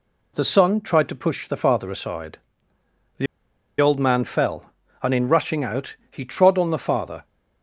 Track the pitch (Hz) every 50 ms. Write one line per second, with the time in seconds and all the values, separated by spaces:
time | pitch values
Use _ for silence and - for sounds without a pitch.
0 | _ _ _ _ _ _ _ - 139 - - 202 185 180 208 214 - - - 156
1 | 147 - 151 127 - 170 139 - - - - - - 143 123 110 98 95 98 -
2 | - 110 90 82 80 80 - _ _ _ _ _ _ _ _ _ _ _ _ _
3 | _ _ _ _ 135 - _ _ _ _ _ _ _ _ _ - 143 147 147 135
4 | 135 131 123 123 123 - - 160 139 104 82 78 - - _ _ _ _ _ _
5 | - 127 131 123 123 123 160 160 - - 160 151 135 104 107 135 147 - - _
6 | _ _ - - 127 - - - 190 190 185 185 175 165 160 147 - - 139 113
7 | 87 82 85 80 - _ _ _ _ _ _ _